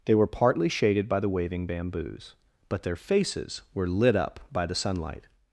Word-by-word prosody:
They 110 - +5
were 105 -1 +6
partly 125 +10 +3
shaded 105 -9 +2
by 100 -3 +1
the 105 - 0
waving 90 -1 -3
bamboos, 85 -1 -7 0.3
but - - -4
their 90 -1 -3
faces 195 - -1
were 95 -2 -2
lit 105 +7 +4
up 100 - -1
by 90 - -1
the 90 +1 -5
sunlight. 90 -5 -3
95 Hz, 185 wpm, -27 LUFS, 90-105 Hz, 0.3 s, were